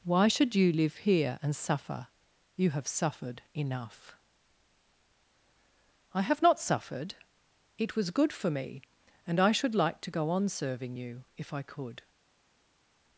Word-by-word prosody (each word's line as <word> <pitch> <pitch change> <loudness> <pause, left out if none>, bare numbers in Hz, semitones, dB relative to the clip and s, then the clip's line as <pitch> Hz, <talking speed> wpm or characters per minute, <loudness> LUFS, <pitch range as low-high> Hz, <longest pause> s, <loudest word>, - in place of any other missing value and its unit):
"Why 180 +3 +5
should 245 +1 +3
you 185 -3 +6
live 155 -1 +1
here 160 -11 +2
and 145 +1 -1
suffer? 145 0 -4 0.5
You 185 -1 +2
have 145 -2 -5
suffered 130 -7 -3
enough." 130 -6 -7 2.0
"I 190 - 0
have 300 +8 +1
not 340 -2 +7
suffered. - - -3 0.6
It 225 0 -3
was 215 -5 0
good 295 - +2
for 185 - -2
me, 135 -2 -6 0.5
and 170 +1 0
I 195 +3 +7
should 225 +1 +1
like 160 -4 +2
to 185 - -8
go 160 -1 -1
on 195 +3 +1
serving 130 -7 -5
you 125 0 -11
if 155 - -11
I 140 -1 -5
could." 130 -2 -11
160 Hz, 145 wpm, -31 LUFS, 135-195 Hz, 2.0 s, not